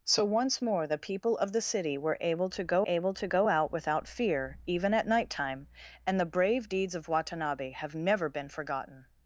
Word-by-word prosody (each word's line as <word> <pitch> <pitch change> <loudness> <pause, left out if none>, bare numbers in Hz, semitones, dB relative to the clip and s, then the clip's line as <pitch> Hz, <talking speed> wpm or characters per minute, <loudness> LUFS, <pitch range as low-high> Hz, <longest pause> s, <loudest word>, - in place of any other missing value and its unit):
So 215 - +5
once 235 +5 +2
more 195 -9 +1
the 150 0 0
people 195 +8 -1
of 200 - 0
the 230 +2 +1
city 190 -10 0
were 155 +3 -1
able 170 +2 0
to 195 +1 -4
go 180 +4 +2
able 180 +1 +1
to 200 - -4
go 190 +3 +3
out 155 -7 +3
without 155 -2 -1
fear 135 - -2
even 185 +4 +1
at 220 -1 +2
night 230 +1 +3
time, 135 0 -4 0.4
and 190 0 +2
the 175 -1 -1
brave 215 +6 +3
deeds 190 -1 -1
of 170 -2 -7
Watanabe 155 -4 -2
have 155 +4 -8
never 170 0 +2
been 145 0 -7
forgotten! 140 -3 -7
175 Hz, 205 wpm, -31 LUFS, 155-200 Hz, 0.4 s, So